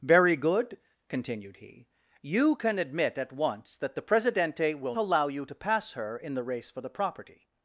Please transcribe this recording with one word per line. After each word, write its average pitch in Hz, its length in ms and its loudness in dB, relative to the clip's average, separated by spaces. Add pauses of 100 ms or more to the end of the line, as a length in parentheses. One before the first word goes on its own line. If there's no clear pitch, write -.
"Very 175 340 6
good," 175 440 0 (300)
continued 107 480 -8
he, 107 300 -20 (340)
"you 254 340 2
can 220 240 -2
admit 143 380 -2
at 135 140 -6
once 131 460 -4
that - 180 -6
the 143 60 -6
Presidente 170 720 2
will 131 220 -4
allow 180 320 2
you 139 180 -6
to - 80 -14
pass 214 380 -2
her 117 260 -6
in 143 160 -8
the 127 100 -2
race 120 260 -6
for 127 120 -10
the 123 80 -10
property. - 580 -6 (160)